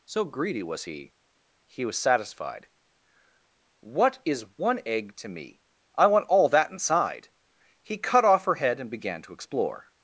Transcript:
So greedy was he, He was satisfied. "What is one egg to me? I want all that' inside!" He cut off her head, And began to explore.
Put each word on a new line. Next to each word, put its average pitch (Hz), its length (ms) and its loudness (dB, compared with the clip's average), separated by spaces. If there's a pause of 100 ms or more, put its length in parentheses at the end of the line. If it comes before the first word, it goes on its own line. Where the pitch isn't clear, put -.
So 220 200 -4
greedy 139 380 -4
was 80 220 -6
he, 73 300 -14 (520)
He 127 200 -8
was 104 120 -6
satisfied. 110 720 -2 (1120)
"What 160 460 0
is 127 200 -2 (100)
one 220 300 -2
egg 110 320 -4
to 113 100 -14
me? 80 340 -14 (340)
I 180 120 6
want 208 200 2
all 175 220 6
that' 156 220 4
inside!" 123 580 -2 (520)
He 214 160 -10
cut 247 280 4
off 190 200 6
her 175 100 2
head, 123 240 0
And 120 100 -10
began 98 340 -6
to 90 100 -16
explore. 78 580 -4 (120)